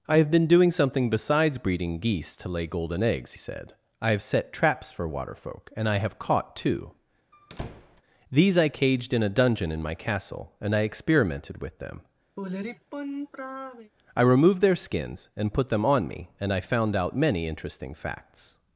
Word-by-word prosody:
"I 155 - +4
have 155 -1 +5
been 165 -1 +5
doing 175 +1 +7
something 135 -7 +1
besides 150 +5 +2
breeding 90 -4 -3
geese 100 -6 -3
to - - -10
lay 85 -2 -3
golden 85 +3 -4
eggs," 70 - -1
said. - - -11 0.3
"I 110 0 +2
have 105 -2 0
set - - -1
traps - - +1
for 85 - -6
Waterfolk, 70 -4 -10
and 110 0 -1
I 105 -1 +2
have 110 +2 -5
caught - - -1
two. - - -3 1.4
These 175 +8 +5
I 160 -4 +5
caged 130 -2 0
in 120 -2 +2
a 105 - +2
dungeon 105 -4 +2
in 80 0 -5
my 80 +1 -5
castle, - - -6
and 105 +1 -1
I 105 - +3
experimented 105 - 0
with - - -11
them. - - -13 2.1
I 120 - +3
removed 145 +10 +7
their 190 -3 +5
Skins 65 - -7
and 105 0 -3
put 135 -2 0
them 110 -1 +1
on 140 -2 +3
me, 85 0 -12
and 100 0 -2
I 95 - 0
found 110 +1 0
out 90 +3 -2
many 135 - +1
interesting 80 -1 -9
facts." - - -11
110 Hz, 175 wpm, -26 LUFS, 90-140 Hz, 2.1 s, doing